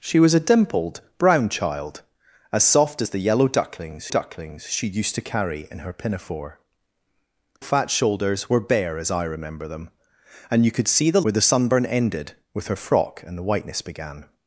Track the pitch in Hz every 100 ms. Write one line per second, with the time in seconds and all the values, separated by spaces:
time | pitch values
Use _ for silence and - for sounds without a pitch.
0 | - 160 165 160 160 233 208 92 85 -
1 | _ _ 180 160 107 - 90 71 76 -
2 | _ _ _ _ _ 107 - 147 147 -
3 | 113 98 98 113 135 131 - - 82 78
4 | - - - - 78 76 - - 110 98
5 | 104 - - 113 92 78 78 80 80 -
6 | 113 95 - 80 71 - _ _ _ _
7 | _ _ _ _ _ _ - 139 - -
8 | 117 101 101 98 - 123 101 117 87 80
9 | 82 90 85 80 78 78 78 80 85 _
10 | _ _ _ - - 117 117 - 110 -
11 | 156 190 123 104 - 131 123 127 123 123
12 | 117 82 73 - _ 104 - 98 - 113
13 | - - 82 87 92 104 - - - 80
14 | 76 73 71 _